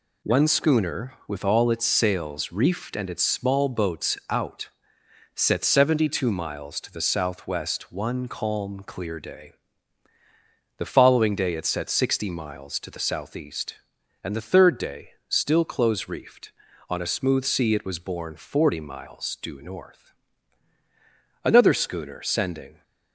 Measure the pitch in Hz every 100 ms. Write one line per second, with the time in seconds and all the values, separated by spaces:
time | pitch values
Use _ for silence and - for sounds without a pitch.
0 | _ _ 95 127 151 - 160 123 90 78
1 | 127 - - 101 98 110 120 117 - -
2 | 107 92 76 73 - 90 143 175 - -
3 | 92 87 - - 123 139 143 113 101 82
4 | - - - 117 92 - - _ _ _
5 | _ - _ - - - - 139 143 156
6 | 156 - 123 92 80 73 73 - - 82
7 | - 104 92 90 - 90 76 - - 90
8 | 110 127 123 - 110 107 101 98 - -
9 | 85 82 76 69 - _ _ _ _ _
10 | _ _ _ _ _ _ _ _ 85 -
11 | 127 127 110 98 92 80 - 95 80 -
12 | 127 - 101 85 76 69 69 - - -
13 | - 80 73 92 73 - - - _ _
14 | _ _ - 104 - 190 185 117 80 71
15 | - _ _ - - 165 165 - 117 104
16 | - 82 - - - _ _ - - 90
17 | 87 - 131 135 131 - 117 107 95 87
18 | - 87 82 78 - 143 156 82 73 67
19 | 69 - - - 85 69 80 92 - _
20 | _ _ _ _ _ _ _ _ _ _
21 | _ _ _ _ - 220 202 135 - 87
22 | 71 69 - - 95 80 69 76 _ _
23 | _